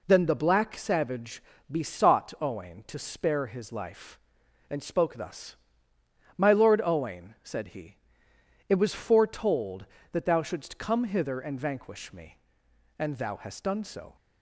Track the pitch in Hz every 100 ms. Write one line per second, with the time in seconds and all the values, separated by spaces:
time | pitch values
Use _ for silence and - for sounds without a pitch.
0 | - 190 160 127 156 190 214 - - 170
1 | 127 127 117 - _ _ _ 151 147 -
2 | 190 120 - - 147 110 90 87 - 151
3 | - - 165 147 127 123 110 113 90 -
4 | - - _ _ _ _ _ 143 - -
5 | 165 120 90 - - - _ _ _ _
6 | _ _ _ - 196 208 220 214 175 160
7 | 123 90 90 - - 123 98 98 85 _
8 | _ _ _ _ _ _ _ 185 202 -
9 | - 226 220 - 220 147 98 95 98 -
10 | _ 170 180 165 156 165 - - - 233
11 | 240 190 139 131 147 135 143 131 - -
12 | - 90 80 _ _ _ _ _ _ -
13 | 151 127 113 101 104 - 190 208 208 -
14 | 78 _ _ _